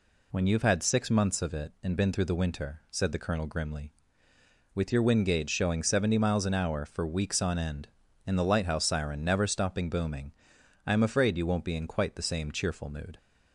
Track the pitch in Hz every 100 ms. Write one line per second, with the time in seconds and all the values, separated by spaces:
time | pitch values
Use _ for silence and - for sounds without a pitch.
0 | _ _ _ 95 95 110 113 87 - 127
1 | - 110 101 - 82 78 76 _ 95 87
2 | 98 90 87 87 90 - 71 78 _ -
3 | 87 76 - 82 78 85 76 76 73 _
4 | _ _ _ _ _ _ _ 98 95 120
5 | 117 113 95 85 76 - 92 82 - 101
6 | 107 110 107 104 95 95 87 76 76 -
7 | 82 87 101 - 92 85 82 73 - _
8 | _ _ - 92 87 107 87 78 - 82
9 | 73 73 82 95 104 - 95 - 87 85
10 | 82 71 71 _ _ - _ _ - 107
11 | 113 139 123 85 85 87 87 82 80 -
12 | 95 - - 82 76 - 87 - 76 73
13 | - 82 _ _ _